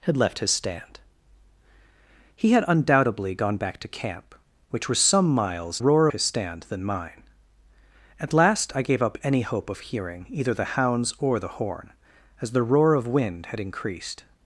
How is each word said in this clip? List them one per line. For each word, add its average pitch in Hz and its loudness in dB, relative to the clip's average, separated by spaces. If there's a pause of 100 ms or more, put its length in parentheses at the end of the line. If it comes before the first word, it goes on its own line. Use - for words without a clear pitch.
had 151 0
left 117 0
his 101 -2
stand. - -6 (1400)
He 220 4
had 226 4
undoubtedly 131 2
gone 104 -2
back 92 -6
to - -14
camp, - -10 (360)
which - -6
was - 0
some 190 4
miles 90 -2
roar 151 4
his 127 -2
stand 87 -4
than 95 -6
mine. 95 -6 (960)
At 151 -4
last 175 4
I 135 0
gave 127 0
up 113 -2
any 135 2
hope 113 -4
of 98 -8
hearing 90 -8
either 131 -2
the - -4
hounds 120 0
or 127 0
the 92 -8
horn, - -8 (480)
as 113 -8
the 123 2
roar 151 4
of 120 0
wind 107 -2
had 110 -8
increased. 95 -10 (220)